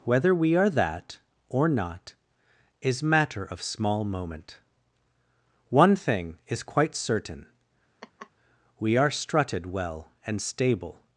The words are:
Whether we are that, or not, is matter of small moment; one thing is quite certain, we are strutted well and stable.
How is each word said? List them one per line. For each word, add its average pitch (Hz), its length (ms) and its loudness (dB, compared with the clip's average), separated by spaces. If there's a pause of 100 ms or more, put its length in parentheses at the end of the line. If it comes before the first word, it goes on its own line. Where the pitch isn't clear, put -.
Whether 135 300 4
we 165 220 2
are 190 140 4
that, 90 500 -2 (280)
or 139 220 2
not, 95 460 -4 (680)
is 131 220 -2
matter 156 400 0
of 92 180 -10
small 107 420 -2
moment; 90 540 -8 (1120)
one 175 260 6
thing 90 420 -4 (100)
is - 160 -6
quite 156 320 0
certain, - 500 -4 (1300)
we 110 160 2
are 139 160 4
strutted 127 540 -2
well 87 460 -6 (160)
and 107 160 -4
stable. 101 580 -2 (160)